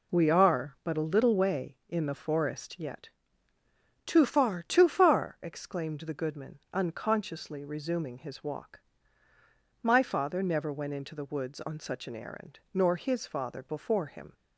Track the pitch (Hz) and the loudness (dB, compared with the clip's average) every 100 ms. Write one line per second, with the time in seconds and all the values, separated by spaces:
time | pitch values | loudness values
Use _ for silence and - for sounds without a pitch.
0 | _ 175 156 170 190 135 139 _ - 156 | _ 2 4 6 6 4 -4 _ -4 -2
1 | 156 190 240 202 190 147 127 _ _ 170 | 2 4 4 4 2 0 -6 _ _ -2
2 | 147 143 - 160 143 - - - 151 - | -2 -4 -2 0 0 -4 -14 -10 -10 -10
3 | - _ _ _ _ _ _ _ _ _ | -18 _ _ _ _ _ _ _ _ _
4 | - 330 269 294 240 180 - - 359 - | 2 4 4 2 2 -2 0 4 4 8
5 | 359 196 82 - 170 - - 180 160 147 | 6 6 0 -8 -12 -12 -8 -6 -4 -6
6 | 156 151 160 147 135 143 _ 185 180 - | -8 -4 -4 -6 -14 -16 _ -2 -2 -2
7 | 214 214 - 165 - 147 143 151 147 170 | 0 0 -2 -12 -10 -10 -8 -8 -4 -4
8 | 147 123 156 135 147 139 - - _ _ | -4 -8 -12 -8 -8 -8 -10 -20 _ _
9 | _ _ _ _ _ _ _ _ 226 247 | _ _ _ _ _ _ _ _ 2 4
10 | 262 170 143 180 190 156 151 143 143 143 | 4 -2 -2 -2 0 0 -2 -4 -4 -6
11 | 139 147 139 143 131 143 - 156 - 127 | -8 -10 -6 -4 -6 -8 -10 -8 -8 -8
12 | - 113 117 - - - _ 190 180 175 | -8 -10 -10 -12 -14 -20 _ 2 2 2
13 | - 254 - 143 123 131 - 156 - 214 | -2 -4 -2 -6 -6 -8 -8 -8 -2 -2
14 | 147 - 73 _ _ | -2 -10 -18 _ _